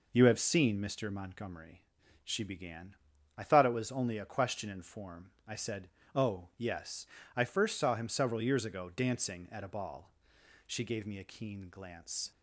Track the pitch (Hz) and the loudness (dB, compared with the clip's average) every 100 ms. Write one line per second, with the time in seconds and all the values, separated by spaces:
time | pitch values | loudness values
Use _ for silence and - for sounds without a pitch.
0 | _ 123 123 110 - 175 127 101 101 - | _ 8 8 8 4 4 4 2 -4 -6
1 | 107 101 95 - 101 85 82 - _ _ | -6 -6 -8 -10 -10 -10 -14 -20 _ _
2 | _ - - - 98 90 90 82 92 - | _ -20 -6 -4 -4 -6 -10 -12 -14 -18
3 | _ _ _ - 104 147 131 120 107 131 | _ _ _ -14 6 8 8 2 -2 -2
4 | 123 110 98 - 123 - 104 95 87 - | -2 -2 -4 0 0 0 -8 -10 -12 -12
5 | 95 85 98 _ - 107 - 101 92 _ | -12 -14 -16 _ -12 -8 -6 -8 -10 _
6 | - 139 131 92 90 - 117 85 - - | -4 2 2 0 -10 -6 -4 -4 -6 -12
7 | - - - - 123 196 214 - 139 110 | -14 -20 -8 -2 0 2 0 2 0 0
8 | 113 - 131 113 120 135 107 95 90 87 | -2 0 0 0 2 2 0 -8 -8 -2
9 | 127 120 - 90 87 107 98 107 90 69 | 0 0 -4 -6 -10 -12 -8 -6 -6 -10
10 | - _ _ _ - - - - 113 113 | -16 _ _ _ -20 -20 -8 -6 -2 -2
11 | 104 98 92 - 110 101 92 95 92 85 | -4 -8 -12 -12 -10 -8 -12 -14 -14 -14
12 | - - - _ | -10 -8 -8 _